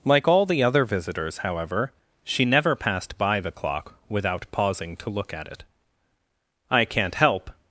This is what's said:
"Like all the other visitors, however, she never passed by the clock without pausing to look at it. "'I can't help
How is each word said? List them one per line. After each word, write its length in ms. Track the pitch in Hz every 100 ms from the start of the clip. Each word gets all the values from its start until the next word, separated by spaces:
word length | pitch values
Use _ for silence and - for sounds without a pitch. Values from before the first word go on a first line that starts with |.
"Like 240 | 135 143 165
all 200 | 180 196
the 160 | 160
other 200 | 123 139
visitors, 560 | 120 101 85 87 80 -
however, 520 | 98 85 82 90 127 _ _ _
she 200 | - -
never 320 | 127 139 160
passed 440 | 143 - 92 - -
by 200 | 101 104
the 120 | 87
clock 440 | - 76 73 - _ _
without 420 | 104 98 - -
pausing 440 | - 101 95 85 85
to 140 | -
look 200 | 101 -
at 160 | - -
it. 160 | - - _ _ _ _ _ _ _ _ _ _
"'I 140 | 127
can't 300 | 113 - 95
help 360 | - 147 95 - - _